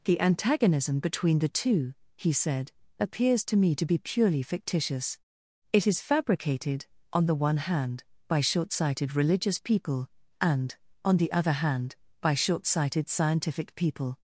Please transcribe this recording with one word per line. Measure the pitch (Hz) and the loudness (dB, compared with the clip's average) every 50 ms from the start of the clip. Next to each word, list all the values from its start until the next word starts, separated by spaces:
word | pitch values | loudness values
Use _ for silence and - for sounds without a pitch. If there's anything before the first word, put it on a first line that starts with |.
| _ | _
'The | - - - | 0 0 2
antagonism | - 185 180 - - 226 294 302 247 190 160 143 - - 139 139 | 2 2 2 2 0 -2 0 2 2 2 2 2 0 -2 -4 -2
between | - 165 - - - 170 160 151 | -2 -4 -4 0 2 2 2 2
the | 151 151 | 2 0
two,' | - - - 262 226 170 127 127 135 - - - _ | -2 -2 0 0 0 0 0 -4 -8 -14 -20 -20 _
he | - - 175 143 | -2 -2 0 0
said, | - - 160 135 131 131 - _ - - - _ - | 0 -2 -2 -2 -2 -4 -8 _ -20 -20 -20 _ -4
'appears | 208 190 - - 240 254 254 220 - | -4 -4 0 0 2 2 2 2 0
to | - 220 | 0 2
me | 202 196 175 151 | 4 4 4 2
to | - 165 | 0 0
be | 151 175 | 0 0
purely | 156 _ - - 233 233 202 165 139 | -2 _ -4 0 2 2 2 2 0
fictitious. | 127 - 175 180 _ - - 165 - - 143 131 135 - - _ _ _ _ _ _ _ _ _ _ _ - | -2 -4 -6 -8 _ -4 -2 -2 -2 -2 -4 -4 -6 -8 -10 _ _ _ _ _ _ _ _ _ _ _ 0
It | 208 - | 2 2
is | 214 180 - | 2 -2 -2
fabricated, | - - 285 311 294 - 190 - - 147 139 127 - 143 139 135 - _ - - _ _ - | -2 0 0 0 2 0 -2 0 0 -4 -4 -2 -2 -4 -4 -4 -8 _ -20 -20 _ _ 0
on | 175 170 | 0 2
the | 165 160 | 2 2
one | 143 147 147 156 | 0 0 0 0
hand, | 151 147 175 180 151 131 123 123 123 _ _ - - _ | 0 -2 -2 -2 -2 -2 -2 -6 -8 _ _ -20 -20 _
by | _ 165 147 | _ 0 0
short | 135 - - 175 165 - | 0 0 0 -2 -2 -2
sighted | - - 165 143 - - 147 135 143 | -2 -2 0 0 0 -2 -4 -2 0
religious | 143 143 151 180 185 - 208 180 - | 0 2 2 2 0 0 -4 -4 -4
people, | _ - 226 196 _ - 139 127 131 - - - - _ _ _ | _ 0 0 0 _ -2 -4 -4 -4 -8 -12 -20 -20 _ _ _
and, | 190 175 147 131 131 127 - _ - - - _ - | 0 0 0 0 -2 -4 -8 _ -20 -20 -20 _ 0
on | 196 190 | 2 2
the | 170 165 160 | 2 2 2
other | 175 175 165 170 | 0 0 0 0
hand, | 143 139 160 156 135 127 123 127 - _ - - _ _ | 0 0 0 0 0 -2 -4 -6 -8 _ -20 -20 _ _
by | - 160 143 | 0 0 0
short | - - - 175 - - | 0 0 0 -2 -2 -2
sighted | - - 175 147 139 - 160 151 - | -2 -2 0 -2 0 0 -2 -4 -2
scientific | - - 160 151 160 160 - 165 143 - 151 - _ | -2 0 0 2 2 0 -2 -2 -4 -4 -8 -8 _
people.' | - 180 156 - - 135 123 127 _ _ _ _ | -2 -2 -2 -2 -2 -6 -6 -6 _ _ _ _